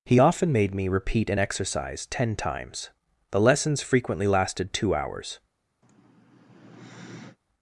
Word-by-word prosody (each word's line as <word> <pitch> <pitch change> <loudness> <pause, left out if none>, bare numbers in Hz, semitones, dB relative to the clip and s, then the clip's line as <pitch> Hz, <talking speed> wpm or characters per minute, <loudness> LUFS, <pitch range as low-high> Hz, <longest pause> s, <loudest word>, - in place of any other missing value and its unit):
He 125 -1 +5
often 165 - +5
made 100 -3 +2
me 95 -1 -2
repeat 95 +4 -1
an 100 - 0
exercise 100 - -3
ten 115 -4 -2
times. - - -7 0.4
The 100 - +1
lessons 140 +5 +4
frequently 120 -5 0
lasted 95 -1 0
two - - +1
hours. - - -6
105 Hz, 120 wpm, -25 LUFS, 95-130 Hz, 0.4 s, He